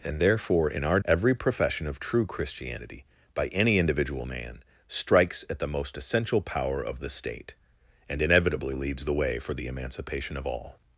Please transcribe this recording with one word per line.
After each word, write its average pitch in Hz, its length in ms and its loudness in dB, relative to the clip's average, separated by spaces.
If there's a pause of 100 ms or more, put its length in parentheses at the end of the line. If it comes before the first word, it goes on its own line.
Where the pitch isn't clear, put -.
And 73 160 -4
therefore 87 500 4
in - 140 -2
our 82 220 4
every 95 300 4
profession 80 520 0
of 71 140 -6
true 117 260 2
Christianity, - 800 -8 (300)
by 71 140 0
any 104 300 4
individual 71 480 0
man, 58 360 -10 (240)
strikes - 640 4
at 78 100 -4
the 73 80 -2
most 73 300 -4
essential 113 440 0
power 67 420 -2
of 58 160 -6
the 65 100 -6
state, - 460 -4 (540)
and 73 120 -4
inevitably 80 540 4
leads 69 300 -4
the 73 80 0
way 67 260 0
for - 140 -8
the 64 140 -6
emancipation 64 680 -8
of 67 120 -6
all. - 320 -8 (200)